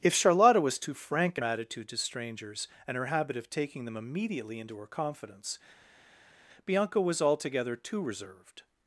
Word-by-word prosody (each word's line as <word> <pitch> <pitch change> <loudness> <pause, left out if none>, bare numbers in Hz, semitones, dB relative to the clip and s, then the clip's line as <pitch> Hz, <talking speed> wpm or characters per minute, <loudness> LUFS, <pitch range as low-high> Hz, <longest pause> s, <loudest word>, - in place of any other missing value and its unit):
If 175 - +5
Charlotta 210 +5 +9
was 135 -7 +1
too 150 - -6
frank 175 +6 0
in - - -1
attitude 115 -1 -4
to 120 - -10
strangers 110 -3 -4 0.2
and 130 -1 -4
her 130 - -2
habit 155 -2 -1
of 120 0 -10
taking 145 -4 -4
them 115 -1 -9
immediately 115 - -5
into 110 -1 -12
her 105 0 -14
confidence, 110 -9 -6 1.1
Bianca 200 +2 +2
was 170 -3 +1
altogether 140 -5 +1
too 205 - -6
reserved. 95 - -9
130 Hz, 165 wpm, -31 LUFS, 115-170 Hz, 1.1 s, Charlotta